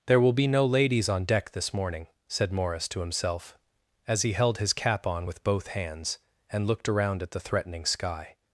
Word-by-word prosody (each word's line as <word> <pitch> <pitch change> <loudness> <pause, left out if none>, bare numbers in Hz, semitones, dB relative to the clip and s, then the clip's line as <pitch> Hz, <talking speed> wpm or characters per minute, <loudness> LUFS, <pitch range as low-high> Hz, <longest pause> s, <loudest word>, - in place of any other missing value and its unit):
"There 125 -1 +8
will 125 0 +7
be 140 +3 +3
no 135 0 +5
ladies 130 -4 +4
on 95 -2 0
deck 105 +1 +1
this 90 -2 -3
morning," 90 -5 -4 0.2
said 100 -2 0
Morris 85 -3 -2
to - - -5
himself, 85 0 -3 0.5
as 110 -3 +3
he 115 - +1
held 120 +2 +3
his 100 -2 +3
cap 110 -2 0
on 90 -2 -3
with 85 0 -9
both 100 -2 0
hands 80 -4 -4 0.3
and 105 -1 -2
looked 115 0 -1
around 100 -3 +1
at 90 - -8
the - - -5
threatening 85 -2 -4
sky. - - -2
100 Hz, 205 wpm, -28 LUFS, 85-115 Hz, 0.5 s, There